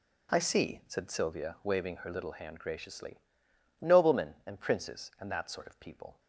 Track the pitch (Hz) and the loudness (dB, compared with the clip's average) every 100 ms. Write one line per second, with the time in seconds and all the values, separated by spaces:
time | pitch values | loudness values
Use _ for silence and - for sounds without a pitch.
0 | _ _ - 165 - 214 90 80 _ - | _ _ 0 0 2 2 0 -4 _ -8
1 | 90 - 82 82 76 - 101 95 90 85 | -6 -2 -2 -2 -8 -6 0 0 0 -8
2 | 90 90 85 - 80 80 82 78 - - | -8 -6 -6 -8 -12 -8 -8 -8 -10 -12
3 | - - _ _ _ _ _ _ 160 180 | -14 -16 _ _ _ _ _ _ 8 8
4 | 160 120 76 - - 101 - 110 - - | 10 4 0 -8 -14 -8 0 0 -2 -12
5 | - _ 98 90 - - - - - - | -16 _ -6 -6 -6 -12 -14 -16 -18 -14
6 | - - | -18 -18